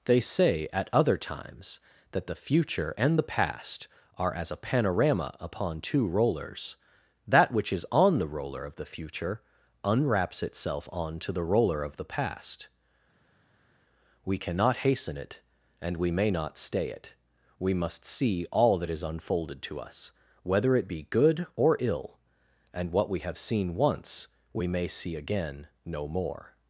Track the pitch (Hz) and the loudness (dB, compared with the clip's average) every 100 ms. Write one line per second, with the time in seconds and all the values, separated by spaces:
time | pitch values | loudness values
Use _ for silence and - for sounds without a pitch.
0 | - 123 - - 175 82 78 95 - 127 | 4 4 4 4 4 4 0 -2 2 4
1 | 139 95 - - - - - - _ _ | 4 2 -2 -8 -10 -14 -14 -16 _ _
2 | _ 95 92 87 - 151 156 - 78 - | _ -6 -6 -10 2 2 2 -2 -4 0
3 | 131 160 - - 85 - - - - _ | 2 2 0 0 0 0 -10 -12 -12 _
4 | _ - 92 - 82 87 - 127 107 90 | _ -2 -2 -2 -6 -6 0 2 4 4
5 | 151 104 71 - 87 - 92 80 - 143 | 4 2 -2 -8 -12 -4 -4 -4 0 2
6 | 101 90 117 78 80 - - - _ _ | 2 4 2 0 -8 -10 -12 -14 _ _
7 | _ _ - 139 175 113 - 92 85 131 | _ _ 4 6 6 2 0 -4 2 6
8 | 196 147 80 76 69 67 71 - 73 - | 6 4 0 -4 -6 -6 -8 -10 -12 -10
9 | 78 - 85 107 _ _ _ _ 101 113 | -10 -4 -4 -4 _ _ _ _ 0 2
10 | 147 104 87 - - - 87 73 - 90 | 4 2 2 -2 -6 -4 -4 -4 -4 -4
11 | 80 80 - 87 82 104 107 76 73 - | -4 -4 -4 -4 2 4 4 0 -4 -8
12 | - - 120 - - - - _ _ _ | -8 -4 -4 -6 -10 -10 -14 _ _ _
13 | _ _ _ _ _ _ _ _ _ _ | _ _ _ _ _ _ _ _ _ _
14 | _ _ - 95 - 87 117 123 135 135 | _ _ -4 -2 0 2 2 4 0 0
15 | - 71 65 - _ _ _ _ 85 82 | -4 -8 -10 -16 _ _ _ _ -6 0
16 | 87 87 107 87 76 - - 98 73 - | 0 2 2 2 -2 -6 -4 -2 -2 -6
17 | - _ _ _ _ _ 92 92 85 - | -16 _ _ _ _ _ 0 0 -2 -4
18 | - - 127 90 85 101 117 92 82 80 | -6 -2 0 0 -2 4 4 4 0 -4
19 | 82 82 - 85 78 71 - 73 - - | -4 -6 -2 -2 -2 -8 -10 -10 -10 -12
20 | - _ _ _ 90 98 123 127 92 82 | -14 _ _ _ 0 2 4 2 0 -8
21 | 73 110 151 156 175 - 143 - 123 78 | -2 4 4 4 -6 2 2 4 0 -2
22 | - _ _ _ _ _ _ 90 87 90 | -6 _ _ _ _ _ _ -6 0 0
23 | - 92 87 80 - 110 90 85 143 95 | 0 -2 -4 -6 -2 0 0 2 0 0
24 | - - - _ _ - 87 90 87 - | -6 -8 -10 _ _ -4 -2 -2 -2 -4
25 | 90 80 76 104 78 69 73 _ - 85 | -6 -8 -4 -4 -4 -8 -16 _ -8 -6
26 | 73 87 82 50 - _ | -4 -4 -4 -6 -14 _